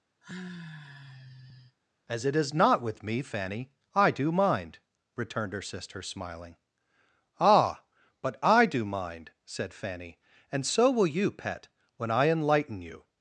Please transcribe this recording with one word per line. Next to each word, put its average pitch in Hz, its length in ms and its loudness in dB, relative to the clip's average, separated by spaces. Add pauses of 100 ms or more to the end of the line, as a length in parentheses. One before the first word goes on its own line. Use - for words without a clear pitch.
(2000)
'As 117 160 -6
it 139 100 0
is 147 180 0
not 190 280 4
with 113 220 -6
me, 110 180 -2
Fanny, 104 520 -6 (200)
I 196 180 4
do 135 200 -4
mind,' 151 480 0 (360)
returned 110 380 -6
her 101 80 -6
sister, - 420 -12
smiling. 87 540 -12 (840)
'Ah! 160 420 4 (380)
But 131 200 -6
I 220 240 6
do 135 200 0
mind,' 87 460 -8 (140)
said - 280 -8
Fanny, 87 460 -10 (320)
'and 135 140 -2
so 247 260 4
will 226 160 4
you, 165 240 0
Pet, - 380 -8 (280)
when 113 140 -4
I 131 180 4
enlighten 147 520 0
you. 82 240 -14 (160)